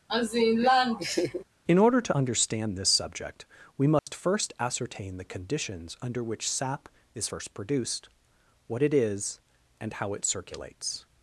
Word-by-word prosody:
In 170 +2 +7
order 240 +4 +7
to 180 - -1
understand 115 -5 +1
this 95 0 +3
subject - - +1 0.3
we 135 - +4
must 150 -2 +2
first 205 +4 0
ascertain 120 -5 -4
the 90 - -11
conditions 90 - -7
under 125 -1 -5
which 115 -2 -3
sap - - -3 0.2
is - - -3
first - - -6
produced, 140 -5 -3 0.6
what 115 +4 -4
it 150 0 +3
is, 105 -7 0 0.4
and 110 - -8
how 100 -2 -5
it - - -9
circulates. - - -4
120 Hz, 135 wpm, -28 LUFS, 100-145 Hz, 0.6 s, In